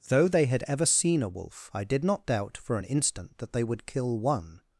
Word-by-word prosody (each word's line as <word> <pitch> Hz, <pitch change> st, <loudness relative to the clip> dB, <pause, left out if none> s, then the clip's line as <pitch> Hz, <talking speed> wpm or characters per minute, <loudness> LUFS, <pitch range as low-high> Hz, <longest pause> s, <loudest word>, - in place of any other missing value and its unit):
Though 135 Hz, +7 st, +5 dB
they 175 Hz, -5 st, +4 dB
had 130 Hz, -1 st, 0 dB
ever 145 Hz, +4 st, 0 dB
seen 170 Hz, -2 st, +5 dB
a 110 Hz, -, -3 dB
wolf, 90 Hz, -, -14 dB
I 100 Hz, +1 st, -5 dB
did 135 Hz, -, -1 dB
not 200 Hz, +1 st, 0 dB
doubt 105 Hz, -5 st, -2 dB
for 115 Hz, -3 st, -4 dB
an 95 Hz, -, -7 dB
instant 135 Hz, -8 st, -1 dB
that -, -, -11 dB
they 120 Hz, -2 st, -1 dB
would 115 Hz, -1 st, -5 dB
kill 125 Hz, -4 st, -3 dB
one. 100 Hz, -, -3 dB
130 Hz, 240 wpm, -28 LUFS, 110-150 Hz, -, Though